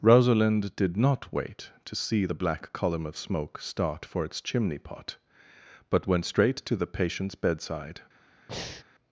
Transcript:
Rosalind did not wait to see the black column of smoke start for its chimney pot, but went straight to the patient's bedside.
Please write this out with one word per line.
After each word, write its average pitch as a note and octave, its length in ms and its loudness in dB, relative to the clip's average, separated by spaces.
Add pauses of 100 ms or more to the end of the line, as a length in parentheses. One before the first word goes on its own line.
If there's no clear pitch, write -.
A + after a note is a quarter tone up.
Rosalind A2 720 6
did F#2 220 0
not C3 340 0
wait - 400 -6 (140)
to - 80 -12
see G#2 320 0
the E2+ 160 -2
black E2 320 -2
column E2+ 340 -2
of D#2 140 -8
smoke D#2 420 -4
start - 460 -4
for F2 180 -4
its - 180 -8
chimney G#2 360 -2
pot, - 400 -14 (720)
but - 160 2
went F2 180 4
straight A#2+ 340 2
to - 180 -4
the F2 100 -2
patient's F#2+ 480 -4
bedside. D#2 720 -4 (1080)